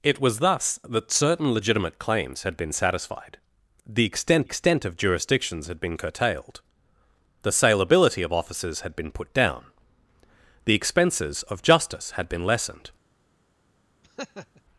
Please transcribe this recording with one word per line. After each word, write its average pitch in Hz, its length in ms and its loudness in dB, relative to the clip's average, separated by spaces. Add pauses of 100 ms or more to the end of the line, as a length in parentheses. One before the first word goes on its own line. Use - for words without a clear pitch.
It 143 160 2
was 120 200 2
thus 175 480 0
that 113 240 -2
certain 151 420 2
legitimate 104 460 0
claims 80 440 -2
had 78 140 -4
been 80 140 -4
satisfied, - 680 -4 (480)
the 113 200 2
extent 151 440 0
extent - 420 0
of 85 140 -6
jurisdictions 87 720 0
had 82 120 -10
been 85 160 -4
curtailed, 87 640 -4 (840)
the 101 100 0
salability 110 720 4
of 82 80 -4
offices 85 500 -4
had 82 140 -10
been 80 160 -8
put - 200 -12
down, 82 320 0 (1000)
the 110 80 4
expenses 101 720 0
of - 180 -10
justice - 500 2
had 87 160 -6
been 85 160 -4
lessened. - 460 -2 (1900)